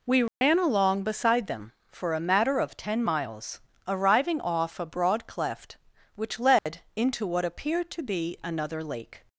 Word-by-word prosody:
We 255 0 +5
ran 265 +7 +3
along 200 - +3
beside 230 +2 +2
them 110 - -8 0.2
for 170 -3 -3
a 160 +1 -2
matter 220 +9 +4
of - - -2
ten 215 +3 -2
miles, 130 - -3 0.3
arriving 200 - +3
off 165 0 -2
a 175 - -3
broad 180 +7 0
cleft - - -6 0.4
which 220 +1 -5
led 180 -11 +4 0.2
into 235 -1 0
what 180 0 -1
appeared 320 - -2
to 335 - -5
be 175 - -3
another 160 -1 -4
lake. 130 -7 -9
195 Hz, 160 wpm, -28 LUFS, 165-240 Hz, 0.4 s, We